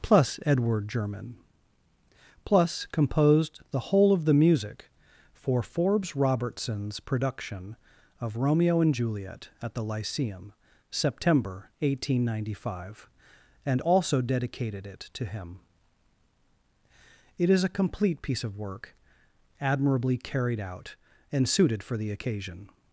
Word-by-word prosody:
Plus 185 - +5
Edward 115 -7 +2
German 105 +2 -6 1.1
plus 175 -4 +3
composed 150 +1 +4
the 135 +1 -4
whole 200 0 +7
of 180 -5 +2
the 155 - +5
music 145 -8 +3 0.5
for 125 -2 -1
Forbes 180 - 0
Robertson's 120 -6 -2
production 120 -7 -5 0.4
of 115 -2 -6
Romeo 165 +7 +3
and 155 -3 +4
Juliet 110 -5 -5
at 115 -3 -8
the 120 - -4
Lyceum, 110 -2 -5 0.4
September 100 - 0
eighteen 135 -3 0
ninety 110 -3 -5
five, 90 +4 -12 0.6
and 130 -3 0
also 170 -4 +3
dedicated 120 -5 -4
it 100 - -15
to 125 - -6
him. 95 -3 -11 1.8
It 175 +1 +2
is 190 -1 +5
a - - 0
complete 190 -3 -1
piece 125 -4 -3
of 105 -3 -8
work, 100 -3 -11 0.6
admirably 135 -2 +1
carried 120 -3 -3
out 90 -2 -11 0.3
and 135 -3 +1
suited 115 - +3
for 120 - -5
the 110 0 -5
occasion. 100 -3 -7
125 Hz, 120 wpm, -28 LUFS, 105-150 Hz, 1.8 s, whole